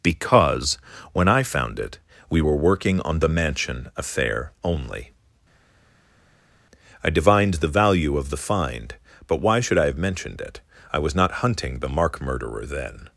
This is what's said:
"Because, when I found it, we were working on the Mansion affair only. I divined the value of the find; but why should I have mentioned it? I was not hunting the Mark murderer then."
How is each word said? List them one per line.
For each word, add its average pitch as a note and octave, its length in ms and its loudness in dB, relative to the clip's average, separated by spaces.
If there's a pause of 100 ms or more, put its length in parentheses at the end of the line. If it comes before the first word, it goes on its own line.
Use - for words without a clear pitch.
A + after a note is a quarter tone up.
"Because, D#2 760 2 (340)
when F2+ 140 4
I B2+ 160 4
found A#1+ 360 -4
it, G1+ 200 -10 (300)
we E2 120 4
were D2+ 180 4
working F#2 440 2
on D#2+ 180 -2
the D#2+ 100 4
Mansion D2 680 -2
affair A#1+ 560 -4 (100)
only. B1 500 -6 (1900)
I D#2+ 60 0
divined G2 460 4
the D#2 180 0
value F2+ 440 4
of C#2 120 -4
the D2 140 -6
find; A#1+ 520 -4 (320)
but D#2 140 0
why A2 180 2
should A#2 180 0
I D#2 100 4
have C#2 100 -2
mentioned F#2 420 -6
it? - 220 -14 (300)
I D2 80 0
was D2 160 -2
not F#2 280 0
hunting B1+ 360 -2
the C2 100 -6
Mark D#2+ 320 0
murderer A1+ 460 -6
then." C2+ 380 -10 (100)